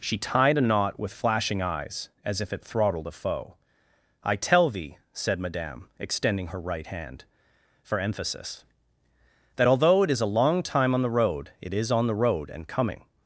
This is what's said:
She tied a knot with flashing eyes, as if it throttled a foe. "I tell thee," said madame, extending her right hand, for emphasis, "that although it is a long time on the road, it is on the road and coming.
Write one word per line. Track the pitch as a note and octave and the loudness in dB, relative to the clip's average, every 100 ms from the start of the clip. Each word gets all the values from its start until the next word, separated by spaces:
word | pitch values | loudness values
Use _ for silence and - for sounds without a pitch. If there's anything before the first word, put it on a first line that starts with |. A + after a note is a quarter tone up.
She | - G#2+ | -4 -6
tied | - B2+ C3+ D3+ | 0 4 4 4
a | |
knot | A#2+ G#2+ G2 - | 4 4 2 -2
with | G#2 | -8
flashing | - A#2 G#2+ - G2 | -2 0 0 -2 -2
eyes, | F2+ D#2 C#2+ - - _ | -2 -4 -6 -12 -14 _
as | - G2 | -6 -6
if | G2+ | -6
it | F#2+ | -8
throttled | - A2+ G#2 E2+ | -6 0 0 0
a | D#2+ | -8
foe. | - G2 D2+ B1+ - _ _ _ _ _ _ | -6 -4 -4 -8 -18 _ _ _ _ _ _
"I | G#2 | -4
tell | G#2 - F3+ E3 | -4 4 4 6
thee," | G2+ D2 - _ | 4 2 -8 _
said | - - F#2 | -6 -2 -2
madame, | F2+ E2+ D#2 B1 - _ | -2 -4 -6 -10 -16 _
extending | - - A#2+ G2 F2 | -6 0 0 0 -4
her | F#2+ | -6
right | E2+ E2+ D#2+ | -4 -6 -6
hand, | F2+ D2 C2 - _ _ _ _ _ | -8 -8 -12 -18 _ _ _ _ _
for | - G2+ | -4 -2
emphasis, | G2+ G2+ - - - - _ _ _ _ _ _ _ _ _ - | 0 -2 -6 -8 -12 -16 _ _ _ _ _ _ _ _ _ 2
"that | B2 | 4
although | C3 D#3 F#3+ | 6 6 6
it | F#3 | 4
is | A#2+ | 0
a | G#2+ | 0
long | G#2+ C#3 F3+ | 2 2 2
time | - C#3+ B2+ | 0 2 2
on | B2+ | 2
the | B2 | 0
road, | A#2 G#2+ D2 D2 _ | 2 0 -2 -10 _
it | F2 | -6
is | G2 A2+ | -4 0
on | A#2 | 0
the | A#2 | 0
road | G#2 A#2+ F2 D2 | 0 0 0 -4
and | D#2 D#2+ | -12 -6
coming. | - A#2 - _ _ | -4 -4 -4 _ _